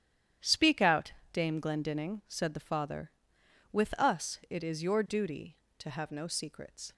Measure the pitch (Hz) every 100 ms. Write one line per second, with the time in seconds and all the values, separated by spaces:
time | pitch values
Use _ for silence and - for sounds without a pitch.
0 | _ _ _ _ - - 320 294 190 156
1 | - - - - 160 156 156 151 151 151
2 | 156 214 _ - 165 151 - 156 147 151
3 | 160 _ _ _ _ _ _ 202 214 -
4 | 269 175 - - - 180 165 160 170 214
5 | 202 214 196 147 170 _ _ _ 151 139
6 | 151 147 165 - 151 - - - -